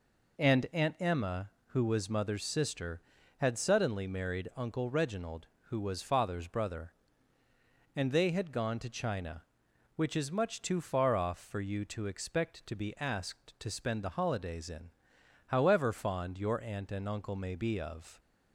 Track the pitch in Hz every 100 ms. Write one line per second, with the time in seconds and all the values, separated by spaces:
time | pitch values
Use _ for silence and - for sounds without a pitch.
0 | _ _ _ - 147 131 123 170 156 -
1 | 175 160 95 90 98 _ _ 131 113 113
2 | 101 110 104 104 - 156 143 - 87 85
3 | _ _ _ _ 135 117 - 214 165 101
4 | 95 95 92 92 90 - 120 127 123 143
5 | 156 98 87 82 - _ _ 113 101 92
6 | - 135 104 87 87 117 104 82 82 _
7 | _ _ _ _ _ _ _ _ _ -
8 | 135 147 180 170 175 123 110 113 123 -
9 | 120 98 85 82 _ _ _ _ _ -
10 | 156 160 139 190 226 - - 180 - 131
11 | 131 107 87 87 - 104 98 104 104 -
12 | 101 - - 165 165 - - 104 104 -
13 | 143 104 90 - - _ 107 - 123 110
14 | 95 - 180 117 85 85 82 82 87 _
15 | _ _ - - _ 131 151 202 127 -
16 | 104 92 90 92 101 117 117 101 95 98
17 | 101 104 98 98 92 92 113 104 80 80
18 | - - _ _ _